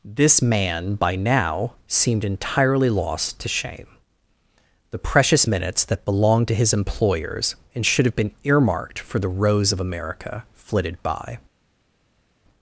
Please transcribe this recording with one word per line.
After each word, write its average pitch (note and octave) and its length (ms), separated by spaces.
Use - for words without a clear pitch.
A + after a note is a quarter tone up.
This C#3+ 380
man G2 540
by F#2 200
now G2 580
seemed A2 380
entirely C3 640
lost E2 500
to - 80
shame. - 380
The - 80
precious - 500
minutes F2+ 400
that - 200
belonged G#2+ 420
to A2 80
his A2 160
employers G2 840
and A#2 100
should - 200
have A#2+ 100
been G#2 160
earmarked C3+ 540
for - 200
"The F#2+ 80
Rose G2+ 460
of F#2 80
America" F2 640
flitted - 480
by. - 360